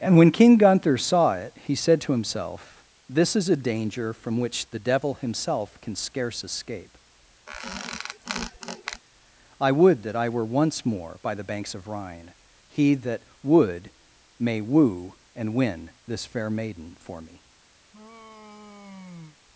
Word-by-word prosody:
And 180 -2 +6
when 165 0 +10
King 235 +6 +9
Gunther 190 - +6
saw 170 +5 +3
it, - - -11
he 140 - -5
said 165 +2 +3
to 150 - -3
himself, 115 -6 -5 0.2
"This 165 - +2
is 200 -4 0
a - - +5
danger 110 -4 -4
from 115 +1 -5
which 120 -1 -4
the 115 - -8
devil 135 +5 -1
himself 120 -6 -5
can - - -10
scarce 120 -5 -5
escape. - - -9 2.6
I 135 - +3
would 170 +5 +6
that 110 0 -8
I 120 0 -1
were 115 -1 -3
once 140 +7 0
more 90 -7 -6
by 105 - -5
the 105 - -10
banks 105 +1 -8
of 100 0 -15
Rhine; 90 -4 -12 0.4
he 145 -1 +3
that 125 -4 -7 0.2
would 140 - +3 0.5
may 115 -2 -1
woo 105 - +2 0.2
and 110 -2 -6
win 100 -11 -2 0.2
this 115 - -7
fair 110 -4 -6
maiden 105 -7 -8
for 90 -4 -15
me." 80 - -23
120 Hz, 140 wpm, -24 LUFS, 105-145 Hz, 2.6 s, when